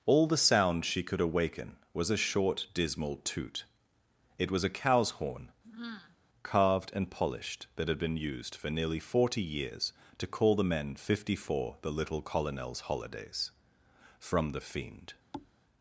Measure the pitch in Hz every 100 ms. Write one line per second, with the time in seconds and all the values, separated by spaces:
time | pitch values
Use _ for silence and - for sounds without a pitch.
0 | - 147 160 160 - 113 92 85 - 95
1 | 85 92 85 85 82 - 57 - _ 85
2 | 87 104 - 101 95 - - - 82 78
3 | 76 71 - - 64 - - _ _ _
4 | _ _ _ - 90 92 90 - 135 123
5 | 110 - 73 65 62 _ 226 226 233 208
6 | - _ _ _ - 101 95 95 - 101
7 | 92 - 80 58 - - - - 80 76
8 | 82 80 76 64 - - 76 80 80 80
9 | - 123 123 120 87 76 64 - - _
10 | - - - - 110 104 95 80 71 69
11 | - 104 - 92 - 73 58 - 78 76
12 | 78 78 - 85 76 67 62 60 - 69
13 | 57 57 52 - - _ _ _ _ _
14 | - _ - 87 76 67 - 78 57 53
15 | - - _ - - _ _ _